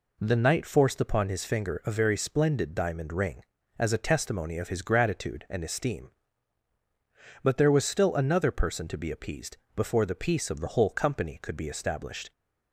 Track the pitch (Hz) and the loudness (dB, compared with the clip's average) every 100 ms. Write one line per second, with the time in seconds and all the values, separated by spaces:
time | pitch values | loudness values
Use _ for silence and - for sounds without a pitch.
0 | _ _ 107 120 123 160 - 151 135 - | _ _ 0 4 4 2 2 4 4 2
1 | 123 113 98 95 - 113 95 76 - 107 | 0 0 0 -4 -2 -4 -2 -4 -4 0
2 | 110 101 - 147 156 135 78 90 85 82 | 2 2 -2 0 0 0 -2 -2 -4 -4
3 | 78 85 95 - - _ _ - 113 113 | -6 -2 -4 -6 -20 _ _ -4 -2 -2
4 | - 156 - 104 80 82 90 87 87 113 | 0 -2 0 -6 -4 -6 -6 -8 2 2
5 | 117 90 - - - 92 78 - 127 82 | 2 -2 -6 -10 -10 -8 -6 -6 -6 -6
6 | 62 _ _ _ _ _ _ _ _ _ | -12 _ _ _ _ _ _ _ _ _
7 | _ _ - - 135 131 147 143 - - | _ _ -20 -2 -2 4 6 6 4 2
8 | 196 - 135 175 156 - 82 - 85 78 | 4 4 2 2 2 0 -2 -2 -6 -6
9 | 78 78 - 71 - - _ - 110 117 | -6 -6 -8 -10 -12 -18 _ -4 0 2
10 | 98 90 - 170 - 73 85 - 101 - | 2 0 0 0 -2 -4 -2 2 2 2
11 | 147 143 82 69 - 76 78 - 95 78 | -2 0 -6 -6 -10 -8 -8 -6 -4 -4
12 | 65 - - _ _ _ _ | -8 -10 -12 _ _ _ _